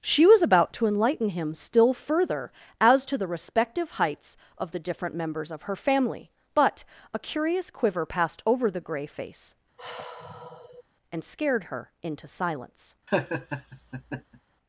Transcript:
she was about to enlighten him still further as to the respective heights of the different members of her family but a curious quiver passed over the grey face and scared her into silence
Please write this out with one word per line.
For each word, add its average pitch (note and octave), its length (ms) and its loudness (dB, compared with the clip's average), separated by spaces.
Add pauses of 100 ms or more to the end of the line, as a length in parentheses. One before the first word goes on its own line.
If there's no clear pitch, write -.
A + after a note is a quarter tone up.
she - 220 4
was G4+ 160 10
about F#3+ 320 4
to A3+ 140 0
enlighten G#3+ 420 0
him D#3+ 240 -4
still A#3 400 4
further C4+ 580 -2 (300)
as C4 240 6
to C#4 140 -4
the G3 100 -4
respective A#3 640 -2
heights - 460 -2 (200)
of E3 140 -6
the F3 80 -6
different E3+ 340 -6
members D#3+ 380 -6
of D#3 120 -12
her G3 120 -4
family C4 560 -2 (220)
but - 320 2 (260)
a - 80 -6
curious E4 500 -4
quiver F3+ 360 -2
passed - 400 -2
over A#3+ 260 2
the F3+ 80 -6
grey D3 260 -6
face - 500 -12 (1600)
and E3 120 -6
scared B3+ 420 -2
her - 260 -10 (100)
into D3+ 260 -8
silence - 680 -8 (1700)